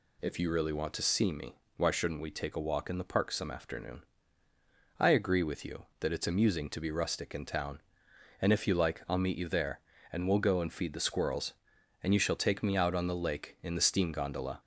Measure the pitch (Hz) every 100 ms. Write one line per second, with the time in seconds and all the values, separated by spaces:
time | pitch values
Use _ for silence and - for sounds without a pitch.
0 | _ _ - - 87 82 78 76 78 -
1 | - - 104 76 65 - _ - 85 -
2 | 85 78 78 - 78 82 78 73 - 90
3 | 90 107 - - 80 64 - 62 55 60
4 | - _ _ _ _ _ _ _ _ _
5 | 170 135 101 92 80 71 - - - _
6 | 78 82 - 90 110 82 71 - 78 78
7 | 82 - 82 73 73 78 71 67 _ _
8 | _ - - - 98 107 - 87 82 -
9 | - 92 92 87 87 87 71 - _ -
10 | - 87 90 101 101 92 85 - 85 71
11 | - - 76 69 - - _ _ _ _
12 | 92 101 - 87 - 101 104 98 87 90
13 | 87 87 82 73 - - 82 85 - 98
14 | 87 76 71 71 65 -